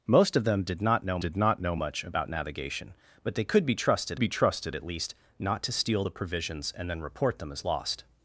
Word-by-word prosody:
Most 195 -2 +7
of 140 - +5
them 105 -3 +2
did 90 -1 -5
not 110 -1 +3
know 90 -1 -1
did 85 -1 -4
not 105 -1 +4
know 85 -1 -1
much 75 -3 -3
about - - -2
navigation, 75 -3 -5 0.3
but - - -4
they 110 - +1
could 210 - +5
be 120 -4 +3
trusted - - +1
be - - +3
trusted, - - +1
at - - -7
least, 85 -2 -4 0.2
not - - -1
to 125 - -1
steal 110 -5 +2
the 95 - -2
provisions 85 -5 -4
and 90 - -6
then 85 -2 -4
report 75 - -1
them 75 - -9
as 70 - -7
lost. - - -1
90 Hz, 235 wpm, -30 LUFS, 80-110 Hz, 0.3 s, Most